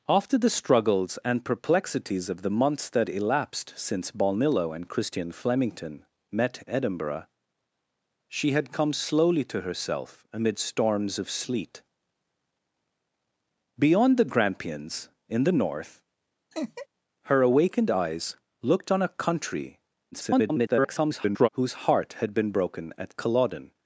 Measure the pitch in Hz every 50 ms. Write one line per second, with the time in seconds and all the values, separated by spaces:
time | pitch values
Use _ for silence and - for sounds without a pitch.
0 | _ - 160 196 190 - 277 247 220 - - - - - 135 117 107 110 101 95
1 | 92 90 - - - 123 123 120 - - 123 - - - 160 190 - - - 131
2 | - - 101 92 90 95 90 85 98 98 101 113 131 143 147 139 - - - 123
3 | 110 - - 101 104 107 131 147 127 - - - - - - - - - 110 92
4 | 85 - - 104 101 98 95 107 135 156 139 98 85 82 80 82 87 - - -
5 | 107 - - 98 85 87 85 - - 123 123 131 131 110 - - 87 80 76 71
6 | _ _ _ _ _ _ - 104 120 123 - - - - 107 135 131 107 92 80
7 | 80 73 73 78 82 _ _ _ _ _ _ _ _ _ _ _ _ _ _ _
8 | _ _ _ _ _ _ - - - 143 135 151 147 - - - 151 151 143 -
9 | - - 151 151 165 175 175 156 123 - - 101 90 92 87 - - - 80 69
10 | 65 - - _ _ _ - 110 113 110 104 - - - - - 113 110 107 101
11 | 104 101 92 - 98 - - - - - 123 113 82 _ - - _ _ _ _
12 | _ _ _ _ _ _ _ _ _ _ _ _ _ _ _ _ _ _ _ _
13 | _ _ _ _ _ _ _ _ _ _ _ _ _ _ _ - 139 151 165 196
14 | 240 262 262 240 220 139 - 120 107 98 92 - - 90 78 73 73 80 - -
15 | - _ _ _ _ _ 110 117 135 175 185 139 101 80 73 76 - - - _
16 | _ _ _ _ _ _ _ _ _ _ _ 320 294 - _ 480 571 _ _ _
17 | _ _ _ _ _ - 139 135 127 127 123 139 165 185 - 240 226 202 107 95
18 | 87 80 80 85 - - - _ _ _ _ _ - 120 165 196 - - 190 190
19 | 185 - _ - - 170 170 160 - - - 78 67 67 - _ _ _ _ _
20 | _ _ - - - - - 262 113 98 - 120 120 - 123 113 135 - - -
21 | 156 151 143 - - 101 101 - 127 113 _ - 127 123 - - - - 147 104
22 | 82 _ - - 120 104 101 113 107 104 98 101 90 87 - - 82 80 - -
23 | 95 - - - - 117 113 123 127 113 87 76 65 - _ _ _